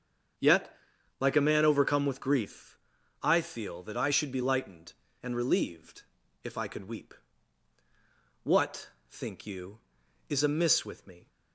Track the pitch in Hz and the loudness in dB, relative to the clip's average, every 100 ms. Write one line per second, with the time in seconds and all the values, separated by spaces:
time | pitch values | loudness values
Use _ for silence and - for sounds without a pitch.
0 | _ _ _ _ 139 190 - - _ _ | _ _ _ _ 4 4 2 -20 _ _
1 | _ _ 135 143 143 151 156 143 135 147 | _ _ 2 4 4 4 4 4 4 2
2 | 143 127 135 139 101 - - _ _ _ | 0 -2 0 0 0 -10 -20 _ _ _
3 | _ _ 143 170 - 120 101 87 92 110 | _ _ 2 2 0 -6 -6 -8 -6 -2
4 | 139 139 143 127 123 131 131 87 80 _ | 0 0 -2 -2 0 0 -2 -16 -20 _
5 | _ _ 127 120 120 190 113 82 80 - | _ _ -6 -4 0 0 0 -6 -18 -20
6 | - _ _ _ 120 113 107 107 98 113 | -20 _ _ _ -10 -6 -8 -8 -8 -10
7 | - - _ _ _ _ _ _ _ _ | -10 -20 _ _ _ _ _ _ _ _
8 | _ _ _ _ 135 160 147 - - _ | _ _ _ _ 2 2 2 -6 -16 _
9 | _ - 120 92 - 95 90 110 _ _ | _ -10 -8 -8 -8 -8 -8 -14 _ _
10 | _ _ _ 139 143 151 170 - 107 87 | _ _ _ -2 0 2 2 0 -2 -12
11 | - 87 104 _ _ | -14 -20 -20 _ _